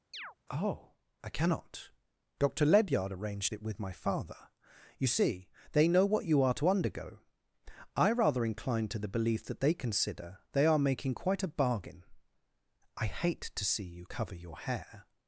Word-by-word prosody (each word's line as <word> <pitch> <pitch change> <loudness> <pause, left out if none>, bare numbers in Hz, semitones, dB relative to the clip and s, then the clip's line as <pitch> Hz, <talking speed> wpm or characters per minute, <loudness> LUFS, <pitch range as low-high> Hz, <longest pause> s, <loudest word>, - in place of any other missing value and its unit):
Oh! - - -4 0.3
I - - -9
cannot" - - -2 0.5
"Doctor 140 +2 +2
Ledyard 150 - +4
arranged 100 +1 -2
it 110 0 -8
with 110 -2 -6
my 95 -3 -5
father. - - -4 0.6
You 130 - +1
see, 95 -6 +1 0.2
they 150 +2 +6
know 180 +3 +6
what 215 -1 0
you 155 -4 +4
are 130 -1 +4
to 150 +7 +1
undergo. 190 0 -1 0.8
I - - +5
rather 150 - +2
incline 115 0 -2
to 110 - -4
the 105 - -4
belief 115 +2 -1
that - - -7
they 145 +5 +4
consider 100 - -2
they 140 +2 +4
are 160 -1 +6
making 135 -2 0
quite 195 +2 -1
a 175 -5 -3
bargain. 115 - -1 0.9
I 110 - -2
hate 170 - -2
to 105 - -2
see 105 0 +2
you 85 -1 -12
cover 105 +2 -6
your 85 -3 -13
hair. - - -6
120 Hz, 165 wpm, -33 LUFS, 100-155 Hz, 0.9 s, they